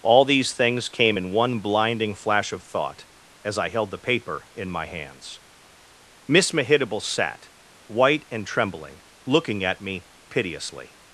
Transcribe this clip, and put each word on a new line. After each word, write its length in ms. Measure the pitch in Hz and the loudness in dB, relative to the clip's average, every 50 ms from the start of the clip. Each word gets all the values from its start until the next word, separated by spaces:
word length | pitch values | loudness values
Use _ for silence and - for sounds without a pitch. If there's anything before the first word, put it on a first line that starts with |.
All 240 | - 113 117 131 139 | 6 8 8 8 8
these 260 | 131 143 135 123 - | 6 4 2 2 -2
things 380 | - - 123 120 123 123 113 - | 0 2 2 2 2 0 -4 -6
came 280 | - - 120 110 104 | 0 2 2 2 2
in 160 | 98 90 92 | 0 -2 0
one 280 | 92 110 117 123 123 110 | 0 0 0 2 0 -2
blinding 540 | 95 104 104 107 110 113 117 110 113 107 98 | -2 0 2 2 2 2 0 -2 -4 -4 -4
flash 380 | - - 107 104 104 98 - | -4 -2 0 2 2 0 -2
of 100 | - 90 | -8 -10
thought 440 | - - - 90 76 67 - - - - - - - - - - - | -12 -8 -6 -4 -4 -4 -8 -12 -20 -20 -20 -20 -20 -20 -20 -8 -8
as 140 | 104 104 | -4 -4
I 100 | 107 87 | -2 -4
held 220 | 85 95 113 107 98 | -2 -2 -2 -2 -2
the 80 | 92 - | -6 -8
paper 500 | - 120 123 113 - 90 78 71 - - - | -2 -2 -2 -2 -2 -6 -10 -10 -10 -14 -14
in 160 | 120 98 92 | -10 -8 -6
my 160 | 90 82 80 | -6 -6 -8
hands. 540 | 76 85 82 73 67 67 65 - - - - - - - - - - - - - - - - - - - - - - | -8 -10 -12 -12 -14 -16 -18 -18 -18 -18 -18 -20 -20 -20 -20 -20 -20 -20 -20 -20 -20 -20 -20 -20 -20 -20 -18 -4 2
Miss 240 | 143 180 185 - | 4 4 4 4
Mehitable 500 | - 156 131 110 147 143 131 101 107 101 | 0 -2 2 4 2 2 2 -2 -4 -6
sat, 480 | - - - - 95 71 55 - - - - - - - - - - | -6 -4 -2 -2 -2 -4 -4 -12 -20 -20 -20 -20 -20 -20 -20 -20 -18
white 400 | - 104 113 127 139 156 147 - - | -6 2 4 4 4 4 0 -4 -8
and 160 | 123 110 101 | -10 -10 -8
trembling, 560 | - - 131 113 101 90 80 76 71 69 85 - - - - - | -4 -2 -2 -2 -2 -4 -10 -14 -16 -18 -20 -20 -20 -20 -14 -4
looking 380 | 131 131 165 160 - 110 101 92 | 0 0 2 2 0 -4 -2 0
at 180 | 92 95 - | -2 -2 -2
me 240 | 101 95 95 87 - - - - - - | -6 -8 -8 -10 -12 -16 -20 -20 -20 -4
piteously. 680 | - 139 110 90 78 71 - - 73 67 65 - - - - - | -4 -2 -2 -2 -6 -8 -10 -12 -12 -12 -16 -16 -20 -20 -20 -20